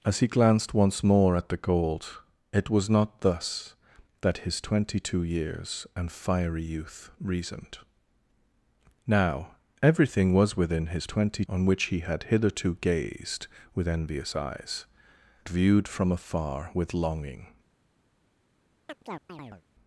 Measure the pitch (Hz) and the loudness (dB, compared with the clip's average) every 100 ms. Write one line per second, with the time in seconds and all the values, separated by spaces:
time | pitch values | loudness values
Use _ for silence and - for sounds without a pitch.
0 | - 98 120 123 113 110 - 110 98 - | 0 0 2 6 6 6 2 2 2 4
1 | 101 101 95 87 - 87 - 87 82 80 | 4 6 6 2 -2 -6 0 2 2 -2
2 | - - _ _ _ 101 98 107 98 107 | -8 -18 _ _ _ -2 2 0 4 2
3 | 104 _ 95 85 - - - _ _ - | 2 _ 0 0 -6 -10 -12 _ _ -20
4 | _ _ 98 - 92 - - 107 101 101 | _ _ -2 -2 -6 -6 -2 -2 0 -4
5 | - 92 85 85 78 82 87 - - - | -2 -4 -2 -2 -4 -8 -10 -12 -10 -8
6 | 87 - - 90 85 82 82 80 78 - | -8 -6 -2 0 0 -4 -6 -8 -10 -18
7 | - - 98 90 85 - - - _ _ | -20 -10 -4 -4 -4 -12 -16 -20 _ _
8 | _ _ _ _ _ _ _ _ _ _ | _ _ _ _ _ _ _ _ _ _
9 | - 104 90 69 82 _ _ _ 147 160 | 0 2 2 0 -8 _ _ _ 2 4
10 | 147 - 95 92 104 - 82 82 80 87 | 2 4 4 6 4 2 0 0 -2 -6
11 | - - 107 - 98 92 92 95 - 87 | -4 -2 -2 -2 -4 0 2 2 0 -4
12 | 82 82 - 110 107 - 90 82 - 85 | -4 -6 0 2 2 0 -4 0 0 0
13 | 58 - - - - - - - 85 82 | -2 -10 -12 -12 -14 -20 -8 -4 -2 -2
14 | 78 73 - 76 71 - - - - _ | -4 -6 -6 -6 -6 -10 -10 -12 -12 _
15 | _ _ _ _ - 87 95 104 101 - | _ _ _ _ -4 2 6 6 2 -2
16 | 92 90 - 85 76 69 80 92 82 87 | 0 0 -4 -4 -4 -6 -6 -4 -2 -2
17 | 82 80 71 62 - _ _ _ _ _ | -2 -4 -8 -14 -20 _ _ _ _ _
18 | _ _ _ _ _ _ _ _ - 294 | _ _ _ _ _ _ _ _ -20 -18
19 | - 170 - 165 131 98 _ _ | -14 -14 -14 -16 -16 -18 _ _